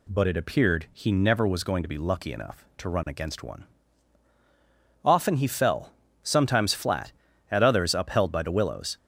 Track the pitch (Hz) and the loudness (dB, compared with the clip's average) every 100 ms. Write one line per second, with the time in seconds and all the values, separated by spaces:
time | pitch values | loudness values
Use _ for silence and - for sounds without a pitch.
0 | - 98 95 85 78 147 107 82 - - | -4 0 0 0 -2 2 4 2 -2 -6
1 | 113 98 101 110 107 90 - 92 82 76 | 0 2 4 2 2 0 -2 -4 -4 -6
2 | 82 90 - 57 50 - _ - 92 87 | -4 -4 -4 -10 -12 -16 _ -12 -4 -4
3 | 78 71 80 - 60 - - _ _ _ | -4 -8 -8 -8 -12 -16 -20 _ _ _
4 | _ _ _ _ _ _ _ _ _ _ | _ _ _ _ _ _ _ _ _ _
5 | - 170 - 139 135 - 123 71 - _ | 4 4 4 0 0 0 0 0 -6 _
6 | _ _ - 151 139 120 104 - 123 78 | _ _ 0 2 4 2 2 -2 -2 -4
7 | - _ _ _ _ 101 120 110 87 92 | -6 _ _ _ _ 4 4 4 0 -2
8 | 92 117 95 82 85 92 92 50 - - | 0 0 0 -2 -2 0 -2 -4 -12 -12